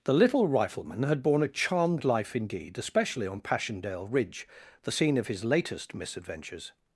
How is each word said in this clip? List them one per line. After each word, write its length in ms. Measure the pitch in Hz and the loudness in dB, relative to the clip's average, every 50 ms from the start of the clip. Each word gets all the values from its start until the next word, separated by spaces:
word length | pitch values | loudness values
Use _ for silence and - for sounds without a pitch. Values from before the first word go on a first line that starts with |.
| _ | _
The 100 | - 135 | 4 6
little 340 | 160 226 254 - 277 214 | 6 6 6 6 4 4
Rifleman 560 | 160 135 117 107 92 - 101 80 76 85 104 135 | 4 4 2 2 2 -2 -8 -10 -8 -4 -2 0
had 180 | 143 156 139 | 0 0 2
borne 220 | 127 156 147 147 151 | 2 2 4 4 2
a 40 | |
charmed 560 | 143 - - - - 185 175 170 175 175 151 - | 0 0 -2 0 2 2 2 2 2 2 2 2
life 320 | 131 117 110 104 - - | 2 2 2 0 -2 -4
indeed, 440 | 113 110 101 101 90 78 82 95 - | -4 -4 -4 -6 -8 -8 -8 -10 -10
especially 480 | - - _ 220 226 - - 131 104 | -10 0 _ 0 0 2 -2 -4 -4
on 120 | 95 98 101 | -4 -6 -8
Passchendaele 680 | - - 143 120 - - 110 92 90 101 92 87 95 | -2 -2 -2 -2 0 -4 -6 -6 -6 -6 -6 -6 -6
Ridge, 400 | 101 120 139 110 85 76 - - - - - - - - _ | 0 0 0 0 0 -4 -14 -16 -16 -20 -20 -20 -20 -20 _
the 100 | _ 139 | _ -4
scene 240 | - - 160 151 143 | 0 2 2 4 4
of 120 | 127 101 | 2 0
his 180 | - 110 92 113 | 0 -4 -4 0
latest 480 | 117 135 170 170 - 101 78 - - - | 2 2 2 0 -2 -8 -10 -10 -10 -10
misadventures. 800 | - 87 - - 95 85 - 85 80 76 - 90 82 - - _ _ _ _ _ | -10 -10 -8 -10 -10 -10 -10 -10 -10 -10 -12 -12 -14 -14 -16 _ _ _ _ _